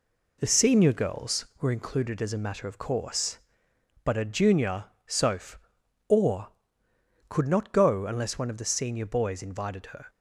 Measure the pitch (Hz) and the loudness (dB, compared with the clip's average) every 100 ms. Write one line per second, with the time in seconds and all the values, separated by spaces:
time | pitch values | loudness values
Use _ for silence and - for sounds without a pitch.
0 | _ _ _ _ - - 240 233 165 117 | _ _ _ _ 0 4 6 8 6 4
1 | 98 - - - - _ 135 117 - 139 | -2 -4 -6 -6 -6 _ -2 -2 -2 -4
2 | 117 107 107 107 104 98 101 - - 120 | -4 -4 -4 -4 -6 -6 -10 -10 -4 -4
3 | 82 - - - _ _ _ _ _ _ | -4 -6 -6 -8 _ _ _ _ _ _
4 | - 110 107 107 208 180 107 95 - _ | -4 -2 -4 2 4 6 2 -4 -10 _
5 | _ - 127 92 - - _ _ _ _ | _ 0 0 0 -10 -20 _ _ _ _
6 | _ 214 175 95 104 _ _ _ _ _ | _ 2 4 -2 -10 _ _ _ _ _
7 | _ _ _ - 135 185 - 196 190 101 | _ _ _ -2 2 0 2 4 4 4
8 | 98 117 113 - 123 110 113 - 123 117 | -2 -4 -4 -4 -6 -6 -6 -4 -4 -4
9 | 107 123 110 92 95 95 101 98 - - | -2 0 -2 -4 -8 -6 -6 -8 -14 -18
10 | - _ | -20 _